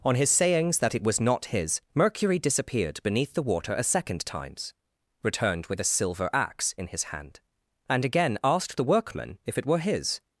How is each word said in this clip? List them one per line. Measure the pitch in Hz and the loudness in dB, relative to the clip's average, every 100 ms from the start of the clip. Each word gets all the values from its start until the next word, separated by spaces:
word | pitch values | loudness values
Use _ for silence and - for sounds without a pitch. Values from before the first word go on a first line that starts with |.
On | 135 | 2
his | 123 143 | 2 4
sayings | - 180 165 170 170 | 4 4 4 2 2
that | 113 | 0
it | 117 | 2
was | 107 - | 0 2
not | 117 123 | 2 2
his, | - 104 80 - _ | 0 -2 0 -4 _
Mercury | 143 208 - 202 180 | 2 2 2 0 2
disappeared | 147 - - 120 80 - | 2 0 0 0 0 -2
beneath | 104 107 143 | 0 0 0
the | - | -2
water | 131 87 - | 0 -2 0
a | 104 | -2
second | 123 185 - 85 | 0 0 0 -6
times, | - 80 69 67 - _ _ _ _ _ | -4 -8 -10 -10 -14 _ _ _ _ _
returned | 110 - 107 85 - | -4 0 0 0 -2
with | 95 | 0
a | |
silver | 95 - 95 90 90 | 2 2 0 0 0
axe | 135 117 - - - | 0 -2 -4 -6 -4
in | 90 | -8
his | - | -6
hand, | - 76 73 - _ _ _ _ - | -6 -8 -12 -20 _ _ _ _ -2
and | 127 | 0
again | 131 170 165 104 | 2 2 2 0
asked | 135 175 - - | 2 0 0 -2
the | |
Workman | 131 214 - - 58 90 | 2 2 0 -10 -10 -8
if | - - | -4 -4
it | |
were | 123 165 | 0 0
his. | 175 127 - - _ _ | 0 -2 -4 -6 _ _